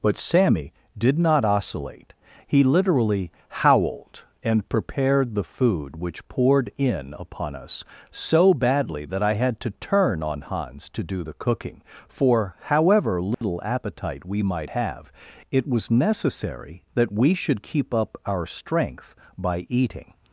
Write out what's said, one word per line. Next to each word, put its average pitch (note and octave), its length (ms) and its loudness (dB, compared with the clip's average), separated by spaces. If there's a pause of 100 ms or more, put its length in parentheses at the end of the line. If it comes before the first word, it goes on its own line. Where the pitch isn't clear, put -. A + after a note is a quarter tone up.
But G#2+ 160 2
Sammy C3 560 2 (240)
did C3 220 2
not D#3 260 4
oscillate, F#2+ 680 -2 (340)
he C#3 160 4
literally C3 680 2 (160)
howled, - 760 0 (200)
and A2+ 240 0
prepared C3+ 680 0
the G2+ 80 0
food D#2 540 0
which E2+ 300 -8
poured C3 480 2
in E2 440 -2
upon D#2+ 360 -8
us - 280 -12 (260)
so F3 460 4
badly B2+ 500 0
that G2 160 -4
I G#2 140 2
had A#2+ 240 0
to - 100 -4
turn A#2 540 0
on D2+ 180 -4
Hans D2 480 -8
to - 140 -6
do F2+ 200 -4
the D#2+ 120 -8
cooking, - 500 -6 (240)
for A#2 540 2
however D#3+ 600 2
little G2 440 -2
appetite F#2+ 600 -6
we G2 160 -4
might F2 300 -2
have, E2+ 420 -6 (400)
it C3 160 0
was A#2 240 -2
necessary A2+ 920 0 (120)
that A#2 180 0
we B2+ 220 4
should C3 300 -2
keep - 320 -4
up A2 320 -2
our F#2 200 -2
strength - 680 -6 (240)
by F2+ 320 -4
eating. B2 440 -2 (200)